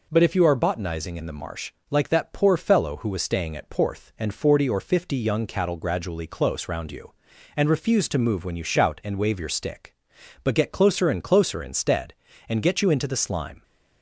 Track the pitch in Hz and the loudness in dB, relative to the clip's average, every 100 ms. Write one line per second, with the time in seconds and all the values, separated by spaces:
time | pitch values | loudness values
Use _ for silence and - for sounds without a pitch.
0 | _ 160 165 185 165 131 - - 95 82 | _ 4 4 6 4 4 0 0 -4 -4
1 | 82 85 82 73 - 50 - _ _ 143 | -6 -6 -8 -8 -10 -10 -14 _ _ -2
2 | 147 165 - - 202 175 - 180 78 73 | 2 -2 -2 2 2 2 4 2 2 -4
3 | 107 95 - 104 82 78 - - 131 - | -4 -4 -2 -2 -2 -6 -6 -2 -2 -2
4 | - _ 110 - 147 147 139 98 - 180 | -18 _ -6 0 2 4 2 -2 0 -2
5 | - 135 110 107 110 101 87 87 87 90 | 0 -2 0 -2 -2 -4 -4 -4 -2 -4
6 | 87 82 82 - 135 67 - 82 80 67 | -4 -8 -8 -2 -2 -2 -6 -6 -6 -12
7 | - _ _ - - - 147 156 - 226 | -16 _ _ -20 -10 -2 0 0 2 0
8 | - 139 117 95 90 85 80 - 95 76 | 0 0 0 0 -4 -6 -2 2 0 0
9 | 104 98 107 98 78 - 82 - - _ | -8 -2 -2 -2 -6 -6 -8 -10 -20 _
10 | _ _ - - - 123 143 - 196 - | _ _ -20 -6 -2 0 -2 4 2 4
11 | 175 95 - 196 185 82 67 - - 95 | 0 0 2 2 2 -4 -8 -4 0 0
12 | - - _ - - 113 151 190 196 139 | -2 -18 _ -20 -4 0 0 2 2 2
13 | 135 131 - 87 73 - _ _ _ _ | 0 -4 -2 -4 -4 -12 _ _ _ _